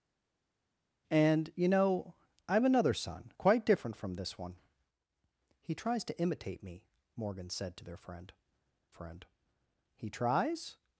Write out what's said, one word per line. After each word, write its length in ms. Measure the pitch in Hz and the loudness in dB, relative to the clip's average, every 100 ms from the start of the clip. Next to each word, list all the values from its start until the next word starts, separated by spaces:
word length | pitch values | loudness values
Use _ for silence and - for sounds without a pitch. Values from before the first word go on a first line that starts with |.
| _ _ _ _ _ _ _ _ _ _ _ | _ _ _ _ _ _ _ _ _ _ _
And, 420 | 156 156 156 160 - | 4 6 4 0 0
you 120 | 180 | 2
know, 480 | 190 196 185 - - _ _ - | 4 4 0 -4 -18 _ _ -2
I've 160 | 202 | 2
another 300 | 262 254 160 | 4 4 4
son, 380 | - - - - - | 2 -4 -10 -16 2
quite 280 | 185 233 226 | 4 4 4
different 300 | 202 120 107 | 2 2 -6
from 200 | 95 92 | -6 -6
this 220 | 92 - | -8 -8
one." 160 | 90 90 _ _ _ _ _ _ _ _ _ _ | -10 -12 _ _ _ _ _ _ _ _ _ _
"He 160 | - 160 | -10 -6
tries 280 | 226 240 - | -2 -4 -4
to 140 | 233 | -2
imitate 440 | 175 147 - 87 | -2 -2 -6 -8
me," 240 | 95 87 _ _ _ - | -12 -14 _ _ _ -6
Morgan 340 | 107 95 90 | -6 -6 -8
said 260 | - 92 - | -6 -8 -8
to 60 | |
their 140 | 87 85 | -14 -14
friend 360 | - 87 92 _ _ _ _ _ _ | -12 -14 -16 _ _ _ _ _ _
friend. 380 | - 85 85 - _ _ _ _ _ _ | -14 -14 -14 -20 _ _ _ _ _ _
"He 140 | _ 107 | _ -10
tries? 720 | - 120 143 254 330 - - _ | -2 2 2 0 -4 -10 -16 _